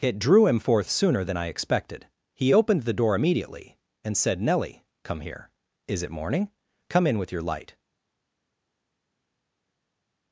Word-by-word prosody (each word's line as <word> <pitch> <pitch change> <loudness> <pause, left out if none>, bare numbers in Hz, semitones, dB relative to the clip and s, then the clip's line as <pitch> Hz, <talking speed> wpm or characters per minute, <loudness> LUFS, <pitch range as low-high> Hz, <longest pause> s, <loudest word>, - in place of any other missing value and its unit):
It 125 -6 -1
drew 185 - +6
him 115 - +3
forth 110 -2 +1
sooner 165 - +2
than 95 - -4
I 85 -1 -4
expected. 80 - -4 0.3
He 130 0 +2
opened 210 - +4
the 115 -1 -2
door 110 -5 +1
immediately, 175 - -2 0.3
and 105 -1 -4
said: 100 - +1
"Nelly, - - -1 0.2
come - - -7
here - - -12 0.4
is - - -3
it - - -7
morning? 140 - -3 0.4
Come 180 -1 +3
in 130 - +1
with 95 -3 -5
your 90 -2 -5
light." 80 -1 -7
115 Hz, 150 wpm, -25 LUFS, -, 0.4 s, drew